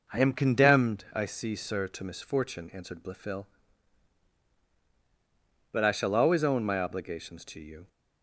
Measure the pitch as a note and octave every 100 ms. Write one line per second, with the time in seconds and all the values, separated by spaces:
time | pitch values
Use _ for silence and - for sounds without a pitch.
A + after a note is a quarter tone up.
0 | _ G#2+ C3+ B2+ C3+ B2 C#3 C#3 A#2+ G#2
1 | - G#2+ G#2 - A2+ G#2 - G#2 F#2+ -
2 | F#2+ F2 - C#3 B2 F2 E2 F#2+ F2 E2+
3 | F#2 G2 G#2+ G2 G2+ _ _ _ _ _
4 | _ _ _ _ _ _ _ _ _ _
5 | _ _ _ _ _ _ _ A2+ G#2+ G2+
6 | G#2+ G#2 D3 E3+ D3 C3 G#2+ G2 F2+ F#2
7 | F2 E2 - E2+ - D#2+ D#2 D#2 F2+ _
8 | _ _